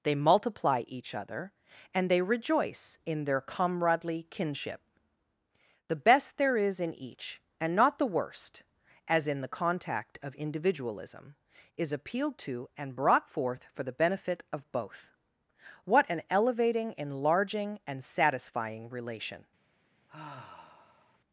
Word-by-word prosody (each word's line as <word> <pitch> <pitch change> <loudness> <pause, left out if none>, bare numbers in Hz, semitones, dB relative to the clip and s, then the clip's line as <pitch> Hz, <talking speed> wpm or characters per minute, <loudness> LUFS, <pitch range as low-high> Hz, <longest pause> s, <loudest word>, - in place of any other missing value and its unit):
They 150 -1 +2
multiply 155 - +4
each 125 -2 -9
other 155 - -8 0.4
and 185 0 +1
they 180 0 +5
rejoice 240 +10 0
in 155 -2 -3
their 135 -2 +1
comradely 170 0 0
kinship. 165 -4 -5 1.1
The 165 - -1
best 265 - +6
there 270 -4 +4
is 200 -3 +1
in 170 -2 -2
each, 125 -3 -10 0.2
and 160 +2 -1
not 275 +7 +6
the 295 - +2
worst, - - -3 0.4
as 160 -2 +3
in 140 -2 -1
the 130 - -6
contact 175 +3 -3
of 140 -1 -10
individualism, 150 - -4 0.4
is 160 -3 -2
appealed 250 - -3
to 125 -2 -7
and 135 -3 -9
brought 135 - +5
forth 125 0 -4
for 140 - -6
the 130 - -6
benefit 175 +5 0
of 150 0 -8
both. - - -7 0.7
What 270 +9 +7
an 170 -2 -2
elevating, 230 +2 +2
enlarging 195 +9 0
and 135 -1 -7
satisfying 115 -5 0
relation! 120 -3 -7
165 Hz, 125 wpm, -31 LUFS, 135-195 Hz, 1.1 s, What